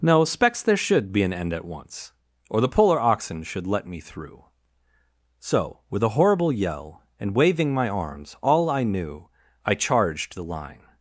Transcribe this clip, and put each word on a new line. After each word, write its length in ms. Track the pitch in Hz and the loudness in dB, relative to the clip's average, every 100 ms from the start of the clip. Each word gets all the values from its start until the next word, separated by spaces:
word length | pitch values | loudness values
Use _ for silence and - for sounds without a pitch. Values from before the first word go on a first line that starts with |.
No, 240 | 160 160 | 4 4
specs 380 | 160 - 240 240 | 2 2 0 2
there 140 | - 208 | 0 0
should 340 | - 185 98 | 2 0 2
be 100 | 101 | 0
an 120 | 95 | 0
end 200 | 90 87 | -2 -4
at 120 | 82 | -6
once, 480 | 85 78 - - - _ _ _ _ | -8 -12 -14 -18 -18 _ _ _ _
or 100 | 107 | 0
the 100 | 120 | 2
polar 300 | - 214 160 | 4 4 4
oxen 440 | 117 107 - 82 | 2 2 -2 -10
should 240 | 80 98 90 | -8 -8 -2
let 180 | 101 | -4
me 140 | - 85 | -4 -14
through; 460 | - - 78 - _ _ _ _ _ _ _ _ _ _ | -12 -14 -14 -18 _ _ _ _ _ _ _ _ _ _
so, 440 | - 123 76 - _ | -2 -2 -2 -10 _
with 100 | 101 | 0
a 160 | 110 110 | 0 4
horrible 340 | 190 190 170 | 4 4 0
yell, 520 | 117 90 76 76 78 _ _ | 0 -2 -4 -12 -20 _ _
and 160 | 104 | -2
waving 360 | 104 165 165 151 | 2 2 2 0
my 160 | 135 117 | 0 -2
arms 480 | 98 80 71 73 - | -2 -4 -8 -16 -4
all 260 | 131 156 165 | 2 2 2
I 160 | 139 | 0
knew, 460 | 117 98 80 76 - _ _ _ - | 0 -2 -4 -10 -18 _ _ _ -2
I 80 | |
charged 640 | 101 - 127 92 78 - | -2 2 2 2 -2 -12
the 80 | - | -10
line. 400 | 85 80 71 65 _ _ | -8 -10 -10 -18 _ _